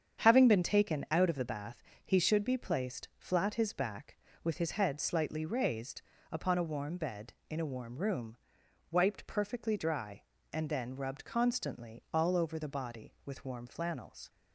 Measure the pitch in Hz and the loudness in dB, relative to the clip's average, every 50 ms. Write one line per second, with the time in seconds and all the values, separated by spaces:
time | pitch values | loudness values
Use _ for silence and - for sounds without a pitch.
0 | _ _ _ - - 226 226 254 262 240 214 180 175 - - 208 208 - 165 143 | _ _ _ 4 6 8 10 10 10 10 8 6 4 4 4 4 4 4 0 -4
1 | - - 156 170 185 170 156 139 123 117 113 104 104 110 120 - _ - - - | -2 0 2 4 4 4 2 -2 -2 -4 -4 -6 -6 -10 -12 -14 _ -20 -20 -20
2 | _ - 190 185 - - 214 208 208 247 254 247 - - 175 131 127 127 - - | _ 2 2 4 4 4 2 2 2 0 -2 -2 0 -2 0 0 0 -4 -8 -12
3 | - - _ _ - - 180 175 180 208 - - 226 202 - - 131 113 101 101 | -16 -16 _ _ -4 0 0 2 2 0 0 0 -2 -2 -2 -4 -4 -4 -4 -10
4 | - - - _ _ - - - _ 170 156 - 175 - - - 202 156 143 147 | -14 -16 -20 _ _ -20 -20 -4 _ -4 -2 0 -2 -2 0 0 0 0 0 -4
5 | - - - 165 156 - - 156 156 160 208 262 247 160 117 110 120 - - - | -6 -2 0 0 0 0 -2 -4 -4 -2 -2 0 0 0 0 -2 -8 -10 -12 -16
6 | _ _ _ _ _ _ - 160 - 185 180 180 170 156 156 143 143 147 170 180 | _ _ _ _ _ _ -8 -4 0 0 0 0 0 -2 -2 -4 -4 -4 -4 -4
7 | 160 127 107 101 113 - _ _ _ _ 151 160 165 147 131 127 120 117 123 135 | -4 -6 -6 -8 -12 -14 _ _ _ _ -4 -4 -4 -4 -4 -6 -8 -8 -6 -2
8 | 180 220 185 131 117 110 113 _ _ _ _ _ _ _ _ _ _ _ 160 175 | -2 0 0 -2 -4 -6 -12 _ _ _ _ _ _ _ _ _ _ _ 2 4
9 | 180 208 208 - - - - 208 202 - - - - 220 214 202 - 165 156 131 | 4 2 0 -4 -16 -4 -2 -2 -2 -2 -4 -4 -2 -2 -2 0 0 -2 -2 -2
10 | 107 104 101 - _ _ _ _ _ _ - 156 160 143 151 131 120 123 131 135 | -4 -8 -10 -14 _ _ _ _ _ _ -4 -4 -2 -2 -2 -2 -2 -4 -4 -4
11 | 135 131 139 - - - - 233 240 247 233 - - 151 - - 117 113 110 113 | -4 -4 -4 -6 -12 -4 0 2 2 2 2 0 -4 -6 -6 -6 -12 -12 -14 -16
12 | _ _ - 160 160 175 185 175 165 156 160 156 156 147 139 143 131 120 117 117 | _ _ 0 0 2 2 2 2 0 0 -2 -6 -6 -4 -4 -4 -4 -4 -8 -10
13 | - 147 _ _ _ 143 135 - - 135 123 120 120 120 - - 170 175 165 127 | -14 -16 _ _ _ -10 -10 -8 -6 -8 -6 -6 -8 -10 -6 -4 -2 -2 -2 -4
14 | 95 - - - - - _ _ _ _ | -6 -12 -14 -18 -18 -18 _ _ _ _